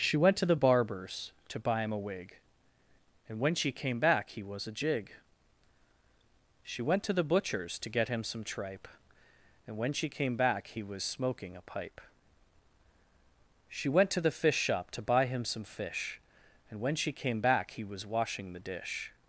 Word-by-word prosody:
She 155 - +4
went 185 +5 +8
to 190 - +2
the 170 - +7
barber's 120 - +3 0.2
to - - -6
buy 110 0 +1
him 110 - -3
a 105 - -2
wig, 95 -3 -8 0.9
And 110 - -8
when 145 +7 +3
she 150 -3 +2
came 125 -2 -3
back 165 +1 +5
he 110 - -9
was 100 +1 -7
a 110 - -8
jig. 115 -3 -1 1.5
She - - -6
went 185 - +2
to 205 - +1
the 175 -6 +1
butcher's 165 - +1
to 115 - -6
get 115 0 +2
him 115 -2 -2
some 115 +1 -4
tripe, 95 -2 -7 0.8
And 110 - -9
when 120 +6 -1
she 155 +2 -1
came 130 -4 -2
back 125 -1 +2
he 110 - -7
was 100 -2 -6
smoking 125 -8 -3
a 90 - -13
pipe. - - -9 1.7
She 140 - -3
went 190 +6 +6
to 180 - +1
the 160 -2 +4
fish 155 -5 +3
shop 90 - +1
to 120 - -6
buy 125 +5 +5
him 125 -1 -3
some 110 0 -3
fish, - - -5 0.5
And 105 - -10
when 135 +7 0
she 155 0 +1
came 120 -5 -2
back 130 +1 +4
he 110 - -8
was 100 0 -9
washing 105 -4 -2
the 90 +1 -14
dish. - - -5
120 Hz, 185 wpm, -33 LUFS, 105-145 Hz, 1.7 s, went